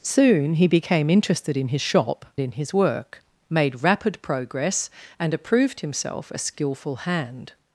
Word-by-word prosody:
Soon 170 - +4
he 180 +3 +5
became 165 -2 +3
interested 185 -6 +2
in 135 -1 -1
his 140 +2 -2
shop - - +1
in 130 -2 -3
his 150 +2 -7
work, 195 -1 0 0.3
made 145 -6 +1
rapid 200 +6 +2
progress, 140 +5 -2 0.3
and 165 -2 -2
approved 235 - +1
himself 145 -5 -6
a - - -8
skillful 140 -1 -4
hand. 135 -9 -5
155 Hz, 145 wpm, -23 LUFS, 140-180 Hz, 0.3 s, he